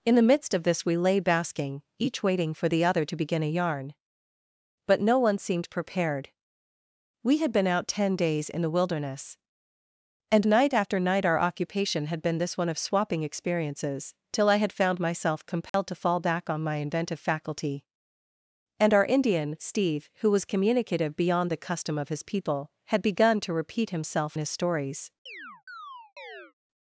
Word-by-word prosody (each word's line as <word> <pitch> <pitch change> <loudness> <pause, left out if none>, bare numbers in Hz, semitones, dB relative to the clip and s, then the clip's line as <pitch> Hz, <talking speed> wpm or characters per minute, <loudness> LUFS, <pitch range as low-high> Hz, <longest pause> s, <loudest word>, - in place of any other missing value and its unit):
In 235 0 +5
the 240 - +8
midst 275 -1 +4
of 180 - -1
this 170 -1 +1
we 170 -1 +2
lay 185 +3 +3
basking, 165 -6 -1 0.2
each 245 0 -2
waiting 180 -5 +1
for 165 - 0
the 165 0 +2
other 175 -3 +3
to 160 - -6
begin 160 0 -1
a 150 - -1
yarn; 155 -4 -2 0.9
but 195 - +5
no 235 +5 +4
one 215 -5 +3
seemed 175 -3 -4
prepared. 160 -5 -3 0.9
"We 260 +5 +4
had 310 -3 0
been 200 -4 +3
out 175 -1 0
ten 200 -2 0
days 155 -4 0
in 170 - -4
the 160 - -1
wilderness; 155 -6 -2 0.9
and 215 -1 +6
night 250 +6 +5
after 200 -3 +2
night 185 +2 +2
our 165 -4 +3
occupation 175 -2 -1
had 165 0 -5
been 165 -1 0
this 175 0 -3
one 175 -1 0
of 165 -2 -3
'swapping' 195 -5 0
experiences, 150 -3 -4 0.2
till 210 -1 +3
I 205 - +7
had 210 -2 0
found 185 -2 +1
myself 165 -2 -2
compelled 185 +3 -3
to 180 -2 -9
fall 175 0 +2
back 170 0 -2
on 155 -1 -2
my 155 -1 -2
inventive 165 +2 -3
faculty, 155 -3 -4 0.9
and 215 0 +6
our 200 -1 +7
Indian, 195 - +2
Steve, 155 -8 -2
who 215 -2 +4
was 200 -2 +2
communicative 195 -7 0
beyond 175 0 +1
the 160 - -4
custom 165 -4 -4
of 145 - -6
his 155 0 -5
people, 155 -8 -4
had 215 -4 0
begun 220 +1 +4
to 180 - -4
repeat 180 +8 -3
himself 155 -2 -3
his 150 -1 -3
stories. 155 -6 -3
175 Hz, 170 wpm, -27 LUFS, 155-200 Hz, 0.9 s, the